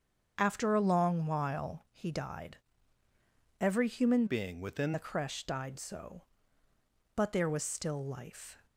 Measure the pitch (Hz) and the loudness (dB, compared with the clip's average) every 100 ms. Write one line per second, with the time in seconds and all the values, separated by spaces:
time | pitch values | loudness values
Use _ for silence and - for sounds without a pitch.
0 | _ _ _ - 202 - 220 214 196 180 | _ _ _ 0 0 2 2 4 6 6
1 | 175 175 156 156 143 151 147 165 _ - | 4 2 0 0 0 -2 -6 -10 _ -8
2 | 180 147 139 - 82 - _ _ _ _ | -4 -4 -6 -8 -12 -16 _ _ _ _
3 | _ _ _ _ _ _ 196 202 247 - | _ _ _ _ _ _ 2 2 0 2
4 | 247 247 226 117 92 87 98 - 147 160 | 4 4 4 0 -2 -4 -6 -2 0 -2
5 | - 175 139 - - 135 135 135 - 202 | -2 -4 -4 -6 -6 -6 -6 -10 -10 -10
6 | - 180 _ _ _ _ _ _ _ _ | -12 -16 _ _ _ _ _ _ _ _
7 | _ - 208 190 165 151 - - 160 147 | _ 0 2 2 2 0 -2 -4 -4 -4
8 | 139 131 131 - - - _ | -6 -8 -10 -16 -18 -20 _